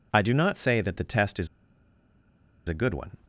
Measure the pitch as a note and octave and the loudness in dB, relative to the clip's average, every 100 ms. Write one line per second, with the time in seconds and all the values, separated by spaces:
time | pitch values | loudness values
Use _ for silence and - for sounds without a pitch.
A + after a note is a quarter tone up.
0 | _ - G2+ C3+ F3+ - C3 A#2 F#2+ F#2 | _ 2 4 2 2 0 0 2 0 -4
1 | F2+ A2 G2+ - E2+ _ _ _ _ _ | -2 0 0 0 -6 _ _ _ _ _
2 | _ _ _ _ _ _ - D#2+ B2 D#2 | _ _ _ _ _ _ -8 -2 -2 -2
3 | - - | -10 -18